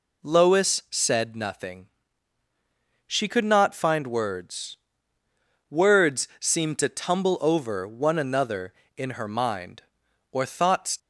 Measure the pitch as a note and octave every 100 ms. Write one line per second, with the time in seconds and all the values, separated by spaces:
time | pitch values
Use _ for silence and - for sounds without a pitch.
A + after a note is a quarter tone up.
0 | _ _ D3 E3 F3+ F#3+ F#3+ - _ -
1 | - A#2 A2+ A2+ G#2 - F#2+ F#2 F#2+ _
2 | _ _ _ _ _ _ _ _ _ _
3 | _ - G#3 A#3+ G#3+ G#3 G3+ - E3+ D#3
4 | C3 A#2 G#2 F#2 F2+ - - - _ _
5 | _ _ _ _ _ _ _ D3 G3+ G3+
6 | E3 B2+ - _ - E3+ D#3 C#3+ C#3 -
7 | - F3+ F#3+ F3+ D3+ E3 A#2 G2 G2 A2+
8 | D3+ E3 C3+ C3 B2+ G2 F#2 _ _ -
9 | C3 B2+ G#2+ G#2+ B2 G2 F2+ G#2+ _ _
10 | _ _ _ C3 C3 - F3 F#3+ - -